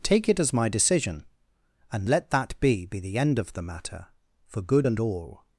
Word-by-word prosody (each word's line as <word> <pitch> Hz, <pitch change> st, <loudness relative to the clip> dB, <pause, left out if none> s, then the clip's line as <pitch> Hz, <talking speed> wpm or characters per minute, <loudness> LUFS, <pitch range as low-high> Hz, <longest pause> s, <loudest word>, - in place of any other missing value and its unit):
Take 210 Hz, +3 st, +3 dB
it 210 Hz, -3 st, +3 dB
as 150 Hz, -7 st, +2 dB
my 115 Hz, -2 st, +2 dB
decision; 110 Hz, -, +2 dB, 0.7 s
and 110 Hz, +1 st, -4 dB
let 155 Hz, +6 st, +1 dB
that 135 Hz, -2 st, -1 dB
be 120 Hz, -11 st, +2 dB
be 100 Hz, +2 st, -9 dB
the 95 Hz, +5 st, -6 dB
end 140 Hz, -1 st, +2 dB
of 105 Hz, -, -4 dB
the 95 Hz, -, -8 dB
matter 85 Hz, 0 st, -11 dB, 0.4 s
for 105 Hz, +2 st, -8 dB
good 135 Hz, +8 st, +3 dB
and 115 Hz, -4 st, 0 dB
all." 100 Hz, -7 st, -6 dB
115 Hz, 205 wpm, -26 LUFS, 95-140 Hz, 0.7 s, Take